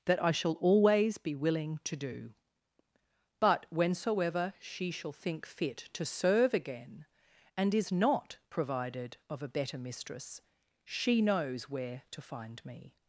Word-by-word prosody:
That 180 0 +3
I 170 - +5
shall 165 +1 +1
always 210 +5 +6
be 155 -4 -5
willing 155 +1 -1
to - - -3
do; 125 -5 -9 1.1
but - - +5
whensoever 175 +1 0
she 180 -1 -6
shall 155 -2 -7
think 160 +2 -6
fit 135 - -6
to 165 - -4
serve 215 +11 +4
again, 130 +3 -5 0.5
and 200 +2 +2
is 215 -3 +1
not 230 +9 +2
provided 125 -5 -4
of 150 -1 -8
a 145 - -6
better 135 +1 -4
mistress, 125 -2 -9 0.4
she 240 -3 +2
knows 145 - 0
where 130 -1 -7
to 155 - -10
find 115 -2 -12
me. - - -16
160 Hz, 140 wpm, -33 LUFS, 135-185 Hz, 1.1 s, always